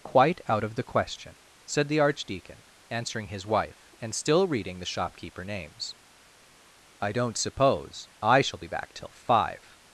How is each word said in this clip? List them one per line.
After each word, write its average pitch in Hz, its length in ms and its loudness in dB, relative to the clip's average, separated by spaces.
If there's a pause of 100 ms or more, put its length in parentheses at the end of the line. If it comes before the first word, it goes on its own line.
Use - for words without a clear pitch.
"Quite 143 440 4
out 107 160 2
of 110 120 -6
the 127 80 -4
question," - 540 -4 (280)
said 147 220 0
the 151 120 2
archdeacon, 139 640 -2 (260)
answering 117 380 -6
his 98 180 -8
wife, 101 560 0
and 113 140 -8
still 175 320 2
reading 95 320 -4
the 90 60 -8
shopkeeper' 90 600 -6
names; 92 500 -10 (1040)
"I 101 100 -2
don't 120 280 -2
suppose 107 680 0 (140)
I 123 200 6
shall - 180 -4
be 85 80 -12
back - 260 -8
till - 180 -16
five." - 640 0 (160)